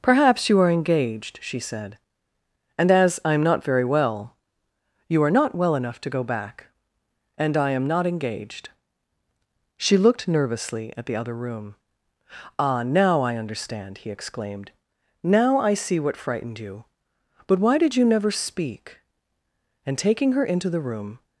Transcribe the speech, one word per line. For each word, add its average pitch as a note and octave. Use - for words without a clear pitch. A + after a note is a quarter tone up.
"Perhaps B3+
you G3+
are F3+
engaged," D#3
she -
said. G#2+
"And F3
as F#3
I D#3
am D3+
not E3
very B2+
well" A#2+
"You D#3+
are D3
not C4
well F3
enough B2
to -
go B2+
back. A2+
And D#3
I C#3+
am C3
not F3
engaged." C3+
She -
looked A3+
nervously A#2
at A#2
the B2
other A#2
room. A2+
"Ah, C3+
now E3+
I A#2+
understand," G#2+
he -
exclaimed. G2+
"Now A#3
I G#3+
see F#3
what D3
frightened A#2
you. G#2
But F#3+
why A#3
did D#4
you B3
never G#3+
speak?" -
And C#3
taking A3+
her C4+
into F3+
the E3
room A2+